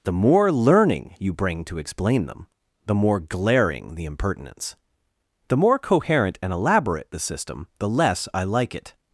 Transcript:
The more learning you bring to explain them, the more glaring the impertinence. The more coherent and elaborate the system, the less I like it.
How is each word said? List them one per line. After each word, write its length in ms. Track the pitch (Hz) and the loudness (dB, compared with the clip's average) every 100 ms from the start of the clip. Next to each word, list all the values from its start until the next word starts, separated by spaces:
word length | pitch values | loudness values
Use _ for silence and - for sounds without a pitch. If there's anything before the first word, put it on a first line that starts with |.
The 80 | - | -2
more 400 | 87 110 185 202 | 2 4 4 4
learning 600 | 139 117 196 202 78 - - | 2 6 6 6 2 -6 -6
you 120 | 95 | -6
bring 320 | 82 95 82 | -2 -2 -2
to 120 | 82 82 | -6 -8
explain 480 | 73 - 95 127 | -8 -4 0 0
them, 220 | 69 - 107 _ _ _ - | -2 -10 -18 _ _ _ -2
the 80 | |
more 240 | 104 104 101 | 2 2 0
glaring 760 | 80 90 101 127 95 65 50 | -4 -4 2 4 2 -2 -10
the 120 | 80 | -10
impertinence. 720 | 80 76 98 - 67 - - - _ _ _ _ _ _ _ | -10 -4 -4 -4 -12 -12 -14 -14 _ _ _ _ _ _ _
The 80 | 127 | 2
more 200 | 208 262 | 4 2
coherent 600 | - 175 - 151 98 - | 2 0 2 2 2 -2
and 120 | 92 | -4
elaborate 580 | 87 120 214 113 80 - | -2 2 2 2 -4 -6
the 80 | 85 | -10
system, 480 | - 80 - 64 - _ | -8 -8 -10 -12 -14 _
the 100 | 104 | -2
less 400 | 123 156 90 - | 2 0 0 -4
I 100 | 92 | -4
like 300 | 95 113 123 | -2 -2 -2
it. 200 | 76 - _ _ | -8 -16 _ _